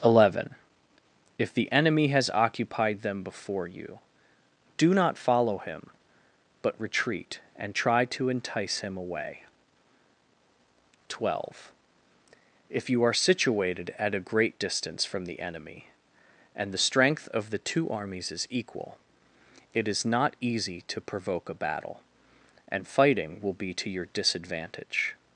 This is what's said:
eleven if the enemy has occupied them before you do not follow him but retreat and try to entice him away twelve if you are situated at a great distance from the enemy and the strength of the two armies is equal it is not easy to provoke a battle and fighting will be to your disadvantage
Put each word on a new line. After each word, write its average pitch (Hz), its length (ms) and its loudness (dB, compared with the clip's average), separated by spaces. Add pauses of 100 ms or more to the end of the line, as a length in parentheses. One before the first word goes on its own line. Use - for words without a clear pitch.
eleven 110 520 6 (800)
if 113 160 -2
the - 180 0
enemy 156 360 4
has 135 260 2
occupied 110 680 0
them 101 180 -4
before 92 460 -6
you 95 320 -14 (800)
do 170 160 6
not 175 240 2
follow 120 440 2
him - 280 -10 (720)
but 113 160 2
retreat - 640 -4 (140)
and 104 200 -8
try 123 300 4
to 127 240 -2
entice 120 500 -2
him 95 180 -6
away 87 440 -8 (1700)
twelve - 600 -4 (1000)
if - 220 -4
you 120 140 4
are 117 100 4
situated 98 840 2
at 104 160 0
a 92 120 -4
great 113 300 2
distance - 480 -4
from 92 220 -6
the 85 120 -8
enemy 78 500 -10 (680)
and 101 160 -4
the 95 80 -4
strength 135 520 2
of 110 200 -4
the 104 80 -2
two - 280 -2
armies 98 440 -6
is 85 180 -6
equal - 480 -8 (800)
it 110 120 2
is 101 160 -2
not 120 380 2
easy 107 460 -4
to - 120 -8
provoke 95 480 -4
a 87 80 -8
battle - 460 -6 (680)
and 98 160 -4
fighting 101 520 4
will 101 140 -2
be 92 220 -6
to - 140 -6
your 90 220 -4
disadvantage - 1000 -4 (220)